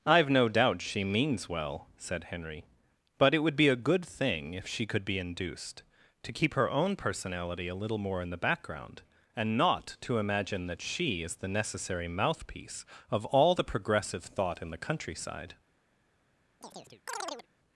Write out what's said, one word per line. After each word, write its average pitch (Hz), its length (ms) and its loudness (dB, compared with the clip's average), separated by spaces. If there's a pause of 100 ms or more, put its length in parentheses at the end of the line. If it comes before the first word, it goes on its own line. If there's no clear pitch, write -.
"I've 156 240 8
no 131 200 8
doubt 110 320 4
she - 220 -2
means 113 440 2
well," 76 480 -4
said 85 280 -6
Henry, 80 420 -10 (540)
"but 139 160 8
it 160 40 4
would 151 160 2
be 147 120 8
a 131 80 8
good 143 280 2
thing 85 520 -2
if 92 100 -8
she - 220 -4
could 101 180 -2
be 98 140 0
induced 90 640 -6 (400)
to - 100 -10
keep - 220 0
her 123 160 4
own 180 240 2
personality 90 720 -4
a 90 80 -4
little 107 240 -2
more 95 240 -2
in 87 80 -6
the 90 140 -4
background, 82 580 -4 (320)
and 110 240 0
not 147 420 2
to 123 160 0
imagine 101 480 0
that 87 160 -6
she 123 400 -2
is 82 140 -6
the - 120 -8
necessary 95 600 -2
mouthpiece - 760 -4 (280)
of 110 160 -2
all 151 260 6
the 175 140 0
progressive 104 580 -2
thought 90 380 -4
in 85 80 -8
the 80 80 -8
countryside. - 760 -8 (2250)